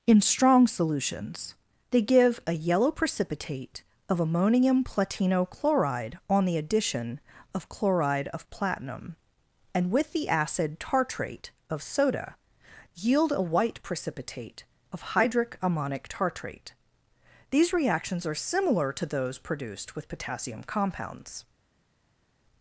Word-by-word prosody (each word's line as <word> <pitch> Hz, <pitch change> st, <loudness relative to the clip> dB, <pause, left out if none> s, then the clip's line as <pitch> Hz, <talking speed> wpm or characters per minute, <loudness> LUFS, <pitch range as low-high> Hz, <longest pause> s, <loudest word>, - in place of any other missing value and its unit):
In 225 Hz, -2 st, +10 dB
strong 255 Hz, +4 st, +7 dB
solutions 160 Hz, -, -3 dB, 0.4 s
they 245 Hz, -1 st, +5 dB
give 245 Hz, +1 st, +5 dB
a 165 Hz, -, 0 dB
yellow 175 Hz, -, +2 dB
precipitate 155 Hz, -, -4 dB, 0.3 s
of 190 Hz, -2 st, +1 dB
ammonium 225 Hz, +11 st, +4 dB
platino 190 Hz, -4 st, 0 dB
chloride 180 Hz, -, 0 dB
on 195 Hz, 0 st, +3 dB
the 175 Hz, -2 st, 0 dB
addition 150 Hz, -, -1 dB, 0.3 s
of 190 Hz, -5 st, -7 dB
chloride 145 Hz, -9 st, 0 dB
of 165 Hz, 0 st, -11 dB
platinum; 170 Hz, -4 st, -6 dB, 0.6 s
and 180 Hz, 0 st, +1 dB
with 300 Hz, +6 st, +1 dB
the 320 Hz, -3 st, -2 dB
acid 155 Hz, 0 st, 0 dB
tartrate 265 Hz, -5 st, -2 dB, 0.2 s
of -, -, -5 dB
soda 280 Hz, -2 st, -1 dB, 0.6 s
yield 270 Hz, -, +2 dB
a 240 Hz, -, +1 dB
white 175 Hz, +6 st, 0 dB
precipitate -, -, -8 dB, 0.3 s
of -, -, -9 dB
hydric 235 Hz, +1 st, +2 dB
ammonic 150 Hz, -7 st, -2 dB
tartrate. -, -, -6 dB, 0.8 s
These 330 Hz, +7 st, +4 dB
reactions 185 Hz, -, 0 dB
are 155 Hz, -1 st, -3 dB
similar 270 Hz, -, 0 dB
to 170 Hz, -, -4 dB
those 135 Hz, -4 st, -4 dB
produced 130 Hz, -, -8 dB
with -, -, -9 dB
potassium -, -, -7 dB
compounds. 200 Hz, -4 st, -5 dB
185 Hz, 115 wpm, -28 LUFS, 155-250 Hz, 0.8 s, In